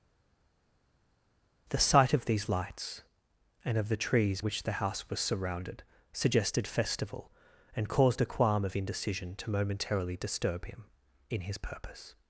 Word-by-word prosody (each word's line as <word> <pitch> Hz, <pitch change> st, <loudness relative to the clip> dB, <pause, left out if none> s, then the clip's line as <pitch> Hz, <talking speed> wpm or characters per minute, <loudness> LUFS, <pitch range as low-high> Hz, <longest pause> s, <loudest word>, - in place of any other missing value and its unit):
The -, -, -1 dB
sight 135 Hz, -1 st, +8 dB
of 135 Hz, -, +3 dB
these 105 Hz, -3 st, 0 dB
lights 90 Hz, 0 st, -4 dB, 0.6 s
and 115 Hz, -, -2 dB
of 110 Hz, 0 st, 0 dB
the 110 Hz, -, +1 dB
trees 105 Hz, -4 st, +2 dB
which 105 Hz, +1 st, -2 dB
the 110 Hz, -2 st, -2 dB
house 100 Hz, -1 st, -3 dB
was -, -, -3 dB
surrounded, 90 Hz, -1 st, -3 dB, 0.3 s
suggested -, -, +2 dB
festival -, -, -3 dB, 0.5 s
and 105 Hz, -1 st, -2 dB
caused 130 Hz, 0 st, +5 dB
a -, -, +5 dB
qualm 105 Hz, -4 st, +2 dB
of 95 Hz, 0 st, -3 dB
indecision 95 Hz, -1 st, -4 dB
to 115 Hz, -, -8 dB
momentarily 100 Hz, -2 st, -1 dB
disturb 90 Hz, 0 st, -3 dB
him -, -, -14 dB, 0.4 s
in 110 Hz, -, -3 dB
his 100 Hz, +3 st, -6 dB
purpose. -, -, -12 dB
105 Hz, 140 wpm, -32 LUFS, 95-110 Hz, 0.6 s, sight